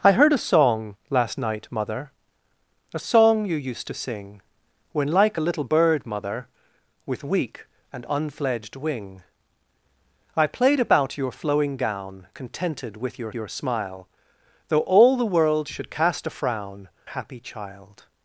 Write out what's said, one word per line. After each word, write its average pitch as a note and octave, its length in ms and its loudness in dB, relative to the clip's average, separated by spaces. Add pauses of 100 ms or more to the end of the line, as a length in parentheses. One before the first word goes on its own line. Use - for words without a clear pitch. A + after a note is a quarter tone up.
I G3 100 8
heard C#4 200 6
a - 40 2
song A2 580 2 (160)
last B2 260 0
night, A2 320 -4
mother, A2+ 420 -4 (800)
A - 60 -8
song A3 480 4
you F3+ 100 0
used C3 300 -6
to - 80 -8
sing, G2+ 480 -8 (520)
When C#3+ 140 0
like G3 300 2
a E3 60 -2
little D#3+ 240 -2
bird, D#3 420 2
mother, G#2 400 -6 (580)
With C3 200 -6
weak D3+ 380 -4 (300)
and B2 160 -10
unfledged C#3 680 -4
wing, G#2+ 460 -8 (1120)
I D#3 100 4
played C4+ 320 2
about D3+ 380 2
your C3 160 -2
flowing D3 420 0
gown G2 580 -6
Contented C3+ 640 -6
with A#2 240 -8
your A2 160 -6
your A2 140 -6
smile, G2+ 600 -6 (640)
Though D#3 120 4
all A#3+ 360 6
the A#3+ 80 0
world D#3 420 2
should - 220 -10
cast E3 380 -2
a - 40 -4
frown G2+ 580 -6 (160)
Happy B2+ 340 -10
child. G2 680 -14 (180)